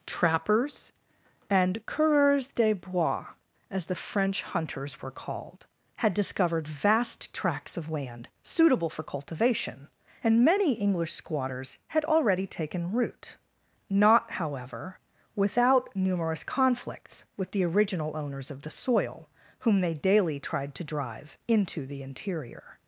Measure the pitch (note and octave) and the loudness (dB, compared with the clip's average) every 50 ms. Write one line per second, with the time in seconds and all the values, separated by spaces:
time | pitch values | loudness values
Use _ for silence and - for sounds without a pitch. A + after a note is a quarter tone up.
0 | _ - - - - E3 E3 D#3+ - - G#3 A3+ C4 D4 - - - - _ _ | _ -10 -2 0 2 2 2 0 2 2 2 2 2 -2 -6 -12 -14 -16 _ _
1 | _ _ _ _ _ _ _ _ _ _ G3+ F#3+ F#3 F#3 F3 - _ - - - | _ _ _ _ _ _ _ _ _ _ 2 2 2 2 -2 -4 _ -6 0 2
2 | D#4 D#4 D4+ D4 C#4+ C#4+ C#4+ C#4 B3+ - _ - A3+ A3 G#3+ F3+ - F#3 F#3 F3+ | 2 4 6 6 6 4 4 2 0 -2 _ 2 2 2 2 -2 -4 -4 -2 0
3 | E3 C#3+ A#2+ F#2 - - - _ _ _ _ _ _ _ - F3+ D#3+ - F3+ - | 0 0 0 -2 -6 -12 -18 _ _ _ _ _ _ _ -6 -6 -4 -4 -6 -6
4 | - - - G#3 G3 G3 F#3+ - - - - E3+ E3 - - C#3 C#3 C#3+ - - | -6 -4 -2 0 0 0 -2 -4 -6 -4 -4 -4 -4 -2 -6 -6 -6 -8 -8 -8
5 | - C3 B2+ - - - B2 G#2 - - - - - _ _ _ _ _ _ - | -10 -10 -10 -10 -8 -8 -8 -8 -8 -12 -16 -20 -20 _ _ _ _ _ _ 0
6 | - G#3+ F3 G#3+ G3 - - - F#3 E3 E3+ E3 D3+ D3+ D3+ C#3+ - G3+ G#3+ A3+ | 0 2 2 2 -2 0 0 0 0 2 2 -2 -4 -6 -8 0 2 2 2 2
7 | A#3+ - - _ - - - - - F3 C#3+ C#3+ - - - F3 D3+ D#3 D#3 D3 | 0 -2 -6 _ -10 -10 -8 -2 -2 -2 -2 -2 -6 -8 -8 -6 -6 -4 -4 -6
8 | C#3 B2+ A#2+ B2 D3 - _ _ _ - - - E4 E4 C4+ F3 E3 D#3 - - | -6 -6 -10 -12 -14 -16 _ _ _ -4 4 6 6 6 6 4 2 -4 -4 -6
9 | D#3 - - C#3 - - E3 D#3 A3 C4 A#3 - - - C3 C3+ C#3 - _ _ | -6 -6 -6 -6 -6 -8 -2 0 2 2 2 0 -2 -6 -8 -12 -18 -20 _ _
10 | _ _ _ _ - A3+ A3+ A3+ A#3+ D4 F#4+ G4+ G4+ D#4 A#3 - G3+ G3+ F#3+ E3+ | _ _ _ _ 2 4 6 6 6 6 6 4 4 2 2 2 2 0 2 2
11 | E3+ D#3+ - - - - E3+ C#3+ C3 C3+ C3 B2+ C3 - - _ _ _ - D#4 | 0 -2 -2 -6 -4 -4 -4 -2 -2 -4 -4 -6 -8 -10 -12 _ _ _ -2 -2
12 | - - D4+ D#4+ C#4 A3 F#3 F3+ G3 - - - D#3 D3+ - F3 E3+ F3 G3+ A#3+ | 2 2 2 2 4 2 2 0 -2 -6 -4 -6 -6 -4 -4 -4 -4 -2 0 0
13 | A#3+ - - _ - - - _ _ _ _ _ _ _ _ _ _ _ G3 G3 | -2 -2 -4 _ -16 -16 -16 _ _ _ _ _ _ _ _ _ _ _ 2 4
14 | G#3 G#3+ A3+ - - - - - F3+ D3+ C#3+ B2+ B2 - - A2+ C3+ F3+ F#3 - | 6 6 6 4 2 -2 -6 -6 -4 -4 -4 -6 -8 -8 -10 -10 -10 -10 -12 -16
15 | _ _ _ _ _ _ _ G#3 G3 G3+ - B3 A#3+ B3+ C4+ B3+ B3+ - _ G3 | _ _ _ _ _ _ _ 0 0 2 2 2 4 6 4 4 2 0 _ 0
16 | F#3 F#3+ F#3 F3 E3 D#3+ D#3+ - - - - C4+ C4 C4 B3 - - - - - | 0 2 2 0 0 -2 -2 -4 -6 -6 0 2 2 2 2 0 -4 -12 -12 -12
17 | _ - - - - _ _ - F#3 - - G3 F3+ E3+ D#3+ G3+ G#3+ - G3+ E3 | _ -12 -12 -12 -12 _ _ -6 -6 -2 0 0 0 4 4 2 2 2 0 -2
18 | D3+ D#3 - D#3 D3 C#3+ C#3 C3+ C3 - C#3 C#3 - D#3+ - - - - A#3+ G#3 | -2 -2 -4 -4 -4 -4 -6 -8 -8 -8 -10 -10 -8 -8 -8 -4 0 2 2 4
19 | C#3 A2+ - - - _ _ _ _ - _ _ - A#3+ G#3 F#3+ F3+ E3+ D#3+ C#3+ | 2 0 -4 -10 -18 _ _ _ _ -20 _ _ 2 2 4 4 2 0 -2 0
20 | - F#3+ G3+ G#3+ F#3 E3 D3 C#3 - - - C#3+ C#3 C#3+ - - D#3+ C#3+ D3+ D3 | 2 4 4 6 4 2 -2 -4 -6 -4 -4 -4 -4 -4 -6 -8 -6 -4 -4 -4
21 | C3+ A#2+ A2+ A#2+ C#3+ D3+ - _ _ - A3+ G#3+ G3 - - E3 C3+ C3 C#3+ C#3 | -4 -4 -8 -10 -14 -16 -20 _ _ 2 2 4 4 2 -2 -6 -6 -6 -8 -8
22 | C3+ C3+ C#3+ - - G3+ F3+ D#3+ C3+ A#2 - - - - - _ _ | -8 -8 -10 -8 -6 -4 -4 -4 -6 -8 -12 -14 -16 -18 -20 _ _